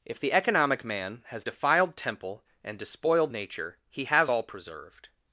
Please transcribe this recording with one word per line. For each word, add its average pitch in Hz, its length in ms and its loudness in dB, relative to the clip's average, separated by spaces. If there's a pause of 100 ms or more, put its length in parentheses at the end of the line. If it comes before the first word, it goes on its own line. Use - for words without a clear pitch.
If - 140 -10
the 143 140 0
economic 165 500 2
man 104 440 -6
has 113 160 -10
defiled 160 560 0
temple 104 460 -8 (200)
and 104 160 -10
despoiled 156 540 0
nature, 95 480 -8 (100)
he 131 160 -8
has 151 260 4
all 117 160 2
preserved. 82 680 -16 (220)